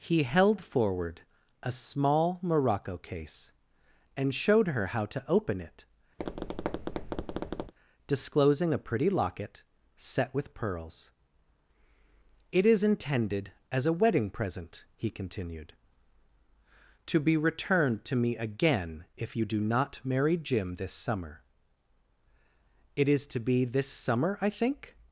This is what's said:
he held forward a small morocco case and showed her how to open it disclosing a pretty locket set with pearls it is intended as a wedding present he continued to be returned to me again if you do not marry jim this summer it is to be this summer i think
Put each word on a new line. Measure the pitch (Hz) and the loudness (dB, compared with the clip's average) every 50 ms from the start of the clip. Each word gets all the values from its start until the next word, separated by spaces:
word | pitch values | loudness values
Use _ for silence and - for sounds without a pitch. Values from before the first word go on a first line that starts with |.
| - | 0
he | - 170 160 143 | 2 2 2 2
held | 120 131 185 190 208 220 - - | 2 4 6 6 6 4 2 -4
forward | - - 135 110 98 92 90 87 85 85 - - _ _ _ _ _ _ _ | -2 0 2 2 2 0 -2 -4 -6 -8 -12 -20 _ _ _ _ _ _ _
a | - 127 | -8 -6
small | 127 - - - - 143 139 143 147 156 165 175 180 175 | -4 -4 -6 -6 -2 0 2 2 4 2 2 0 -2 -4
morocco | 185 175 165 151 135 120 104 95 - - 90 | -2 0 2 2 4 2 0 0 -2 -8 -10
case | 85 - - 95 82 78 - - - - - _ _ _ _ _ _ _ _ _ _ _ _ _ | -10 -10 -10 -10 -10 -8 -10 -12 -14 -16 -18 _ _ _ _ _ _ _ _ _ _ _ _ _
and | - 135 139 135 | -2 -2 -2 -2
showed | - - - 208 220 226 180 | 0 4 4 6 6 4 2
her | 139 120 98 | 0 -2 -2
how | 87 - 117 107 | 0 0 -2 -2
to | - - 131 - | -2 -6 -10 -2
open | - 165 214 - - 101 92 | 2 2 2 2 0 -4 -4
it | 85 - _ - - _ _ _ _ _ _ _ - - - - - - - - - - - - - - - - - - - - - - - - - - - - - - _ _ _ _ _ _ _ | -6 -12 _ -20 -20 _ _ _ _ _ _ _ -10 -8 -6 -8 -8 -6 -6 -4 -4 -4 -4 -4 -8 -6 -6 -6 -6 -6 -6 -6 -6 -6 -6 -8 -6 -6 -8 -10 -10 -12 _ _ _ _ _ _ _
disclosing | - 143 131 - - - 151 139 143 147 139 175 165 143 | -2 -2 -2 -2 0 2 4 6 6 4 4 2 0 0
a | - - | -2 -2
pretty | - 120 110 143 196 | -4 -2 0 0 2
locket | 196 139 101 87 - - 101 - - - _ _ _ _ _ _ _ | 2 2 0 -2 -2 -6 -12 -12 -12 -20 _ _ _ _ _ _ _
set | - - - - - 123 - - | -8 -6 -2 0 0 -2 0 -2
with | 135 - - _ | -6 -6 -6 _
pearls | - 120 104 90 82 80 82 - - - - _ _ _ _ _ _ _ _ _ _ _ _ _ _ _ _ _ _ _ _ _ _ _ _ _ _ _ _ | -6 -4 -4 -4 -4 -8 -12 -14 -16 -18 -20 _ _ _ _ _ _ _ _ _ _ _ _ _ _ _ _ _ _ _ _ _ _ _ _ _ _ _ _
it | - 180 190 | 2 4 6
is | 226 226 190 202 | 8 6 8 6
intended | 214 208 202 - 139 147 120 113 98 101 101 101 - - _ _ _ | 4 4 2 0 0 0 0 2 2 0 -2 -4 -6 -18 _ _ _
as | - 131 131 | -2 0 2
a | 160 165 | 2 2
wedding | 170 220 233 190 143 107 98 | 4 2 4 4 2 0 0
present | - - 110 92 - 92 85 80 - - - _ _ | -2 -4 -4 -4 -4 -6 -10 -12 -16 -20 -20 _ _
he | _ - 143 | _ -6 -6
continued | - - 98 90 - 107 90 85 82 80 76 - - _ _ _ _ _ _ _ _ _ _ _ _ _ _ _ _ _ _ _ _ - - - _ _ _ | -4 -4 -8 -8 -6 -8 -8 -8 -8 -10 -12 -16 -20 _ _ _ _ _ _ _ _ _ _ _ _ _ _ _ _ _ _ _ _ -20 -20 -20 _ _ _
to | - - 165 | 0 0 2
be | 143 160 160 | 4 4 2
returned | 156 151 165 156 - - - 190 180 156 131 113 104 _ | 2 2 0 -2 -2 -2 2 2 4 4 2 2 0 _
to | - 139 | -2 0
me | 123 120 120 120 | 2 2 0 0
again | - 117 113 104 - - 160 139 98 87 82 80 78 82 _ _ | -2 -6 -8 -2 0 2 2 2 2 -2 -4 -10 -12 -14 _ _
if | - 113 - - | -8 -8 -6 -2
you | 117 113 | -4 -2
do | 101 113 104 | 0 0 -2
not | 107 107 117 123 139 - - - - | 0 0 0 0 0 -2 -6 -8 -4
marry | 131 131 131 139 156 175 | -2 0 2 2 2 0
jim | 170 147 - 131 110 95 90 90 | 0 0 0 0 0 0 -2 -6
this | - 98 92 | -6 -6 -6
summer | - - - - 113 98 87 78 78 - _ _ _ _ _ _ _ _ _ _ _ _ _ _ _ _ _ _ _ _ _ _ _ _ _ _ _ _ _ _ _ | -4 -4 -2 -2 -4 -4 -6 -10 -14 -18 _ _ _ _ _ _ _ _ _ _ _ _ _ _ _ _ _ _ _ _ _ _ _ _ _ _ _ _ _ _ _
it | - 139 | 0 2
is | 139 147 135 - | 4 4 2 2
to | - - 127 | -2 -4 -4
be | 110 127 127 127 127 | 0 2 2 2 2
this | 120 117 135 135 | 2 0 -2 -2
summer | - - - - - 117 117 139 185 202 - | 0 -4 -4 -2 0 0 2 0 0 -2 -2
i | 190 208 | -2 -2
think | 208 - 226 254 285 - - - _ - - _ | 0 0 -2 -2 -2 -4 -12 -20 _ -20 -20 _